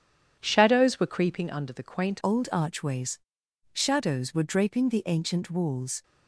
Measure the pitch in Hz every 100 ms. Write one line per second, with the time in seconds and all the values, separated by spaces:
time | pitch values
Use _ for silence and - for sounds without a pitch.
0 | _ _ _ _ - - 214 247 254 -
1 | 175 - 180 - 170 147 139 123 - -
2 | 190 202 190 233 247 180 160 - 147 131
3 | 127 - _ _ _ _ _ - - 285
4 | 196 131 127 160 156 190 202 247 254 226
5 | 175 165 165 175 180 175 165 127 127 -
6 | _ _